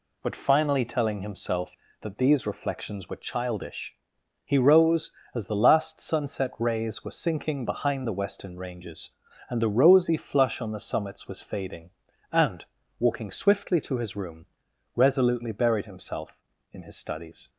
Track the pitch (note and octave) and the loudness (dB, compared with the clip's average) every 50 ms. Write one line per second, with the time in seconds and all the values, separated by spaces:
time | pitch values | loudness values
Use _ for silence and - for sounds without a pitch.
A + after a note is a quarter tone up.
0 | _ _ _ _ _ A#2+ - - - - C#3 D3+ D#3 D3 C#3+ C#3 A#2+ - - C#3 | _ _ _ _ _ -4 -4 -2 2 4 4 4 4 2 0 0 0 -2 -2 0
1 | A#2+ A2 G#2+ G2+ F#2+ G#2+ F#2+ - - - F#2 F2+ F2+ - _ _ _ _ _ _ | 0 0 -2 -4 -6 -6 -4 -4 -2 -2 0 -2 -2 -6 _ _ _ _ _ _
2 | - A2 F#2+ - B2+ C3+ D3+ C3+ - A2 G2 - - G#2 F2+ - - - G#2 G2 | -10 -10 -4 0 2 2 2 2 0 -4 -6 -4 -4 -6 -6 -6 -8 -8 -8 -10
3 | F#2 - F#2 - - - - A#2+ B2 B2 A2+ G2 F2 E2 - - - - _ _ | -8 -10 -10 -8 -8 -6 -6 -4 -2 -2 -4 -4 -6 -8 -10 -10 -12 -12 _ _
4 | _ _ _ _ _ _ _ _ _ _ C#3 C3+ B2 C#3 D3+ E3 E3 D#3+ E3 D#3+ | _ _ _ _ _ _ _ _ _ _ 2 4 6 8 8 8 6 6 2 0
5 | - - _ - - - _ B2 G#2 - A2 G2+ A2 C3 D#3 D#3+ - - - - | 0 -4 _ -14 -20 -6 _ -6 -4 -2 0 4 6 6 6 6 2 -2 -2 0
6 | - - D#3+ D3+ D3 C#3 - - C3+ B2 - - A#2 A#2 A#2 A2 A2+ A2+ G#2+ - | 0 0 2 0 0 -2 -2 -2 -2 -4 -2 -2 -2 0 0 0 -2 -2 -4 -4
7 | - G2+ - - - E3+ D#3+ D3 - - D3 C#3 B2 G#2 G2+ - - C#3+ C#3 C3+ | -6 -4 -4 -2 0 0 0 0 -2 -4 -4 -2 -2 -4 -4 -2 -2 -2 -2 -2
8 | C3 A#2 F#2+ F#2+ G2 G2 - - - F#2+ F2+ F2+ F#2 F#2 F2+ F2+ E2+ F2 D#2+ - | -4 -4 -2 -2 -2 -4 -4 -6 -8 -10 -8 -8 -8 -10 -10 -12 -12 -12 -10 -10
9 | - - _ _ _ _ _ - - - B2 A#2 A2+ G#2+ G2+ A2+ C#3 E3+ F#3+ F#3 | -10 -12 _ _ _ _ _ -20 -10 -4 -2 0 0 2 4 6 8 8 8 8
10 | - - - - - - - C#3 C3+ B2 - - A#2+ A2 G#2+ G#2 - - - A2+ | 6 2 -2 -2 -2 -2 2 2 2 2 0 -6 -6 -6 -4 -4 -2 -2 -2 -2
11 | G#2 G2 G2 - - - F#2+ - - - - G2+ F#2+ F#2 E2+ E2 E2+ F2 _ _ | -2 -4 -8 -8 -8 -8 -8 -10 -8 -6 -6 -6 -6 -6 -8 -12 -14 -18 _ _
12 | _ _ _ _ _ _ - E3 D#3 A#2+ F#2 E2 - _ _ _ _ _ _ _ | _ _ _ _ _ _ 0 0 0 0 -2 -10 -16 _ _ _ _ _ _ _
13 | A#2+ A#2+ - - A#2 G2 - - - G3 G#3 - - - F#3 E3 - - C3+ A#2 | 0 0 0 -2 -8 -4 -4 2 2 2 2 2 0 -2 -2 -2 0 -2 -4 -4
14 | A#2+ G2+ - G2+ F#2+ E2+ D#2+ E2 E2+ _ _ _ _ _ _ _ _ _ _ A#2 | -4 -4 -6 -6 -8 -8 -10 -14 -20 _ _ _ _ _ _ _ _ _ _ 2
15 | B2+ C#3 C3 C3+ B2 B2 A#2+ A#2 A#2 A#2 G#2+ - B2 A#2 A2+ G#2+ G2 G2+ F#2 F2+ | 4 4 4 4 2 2 2 0 -4 -6 -2 0 2 2 2 0 -2 -8 -8 -8
16 | - - F2 D#2+ D#2+ - _ _ _ _ _ _ _ _ - F#2+ E2 G2+ - - | -6 -6 -4 -6 -8 -10 _ _ _ _ _ _ _ _ -14 -14 -12 -8 -6 -6
17 | - - E2 D#2+ E2 E2 E2 - - - _ | -4 -4 -6 -8 -8 -10 -10 -10 -10 -10 _